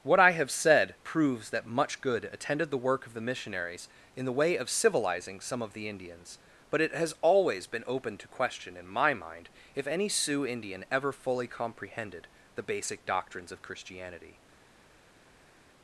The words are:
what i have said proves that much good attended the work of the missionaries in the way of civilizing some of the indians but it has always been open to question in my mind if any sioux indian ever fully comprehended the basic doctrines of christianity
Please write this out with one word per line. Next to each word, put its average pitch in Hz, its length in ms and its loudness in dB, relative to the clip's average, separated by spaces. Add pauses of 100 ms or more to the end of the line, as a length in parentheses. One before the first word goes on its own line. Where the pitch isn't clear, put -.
what 165 160 6
i 180 120 10
have 160 180 0
said 113 540 6
proves 131 480 0
that 113 160 -4
much 123 340 -2
good 113 240 0
attended 147 460 -4
the 127 140 -4
work 131 200 2
of 117 80 -18
the 113 80 -8
missionaries 98 680 -6 (280)
in 131 100 -6
the 127 60 0
way 151 240 2
of 127 120 -4
civilizing 95 720 0
some 123 220 -6
of 107 120 -8
the 107 140 -8
indians 90 520 -14 (320)
but 151 100 2
it 160 100 2
has 160 300 -2
always 160 460 4
been 113 180 -6
open 120 320 -4
to - 100 -16
question 110 500 -4
in 90 100 -16
my 127 260 2
mind 85 380 -10 (240)
if 139 100 -4
any 180 240 -2
sioux 143 360 0
indian 107 440 -6
ever 135 220 0
fully 123 360 -4
comprehended 107 800 -10 (260)
the 113 80 -6
basic 101 420 -6
doctrines 92 460 -4
of 90 100 -14
christianity 90 800 -14 (1400)